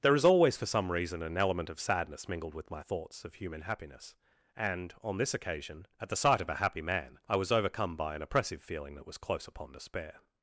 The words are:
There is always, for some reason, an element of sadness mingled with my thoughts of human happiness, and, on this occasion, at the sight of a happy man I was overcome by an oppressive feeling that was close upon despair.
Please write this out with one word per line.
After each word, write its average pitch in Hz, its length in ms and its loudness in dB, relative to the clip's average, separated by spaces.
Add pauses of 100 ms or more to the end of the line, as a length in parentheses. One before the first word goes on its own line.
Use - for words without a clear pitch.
There 143 140 8
is 139 100 4
always, 170 320 10
for - 80 -4
some 95 260 0
reason, 87 300 0
an 82 160 -2
element 90 320 2
of 80 100 -12
sadness 80 480 -2
mingled 80 280 -6
with 78 160 -10
my 78 100 -8
thoughts 80 460 -8
of 80 100 -12
human 80 280 -8
happiness, 78 520 -10 (400)
and, 90 480 -4
on 98 160 -4
this 135 160 -2
occasion, 80 520 -8 (120)
at 107 100 -10
the 104 60 -4
sight 135 260 4
of 85 80 -4
a 73 80 -4
happy 95 240 -2
man 78 380 -4 (100)
I 101 80 2
was 95 140 0
overcome 98 460 0
by 76 180 -4
an 76 80 -6
oppressive 95 400 -2
feeling 73 320 -8
that - 120 -16
was - 120 -14
close - 300 -4
upon 67 240 -14
despair. 78 480 -12 (220)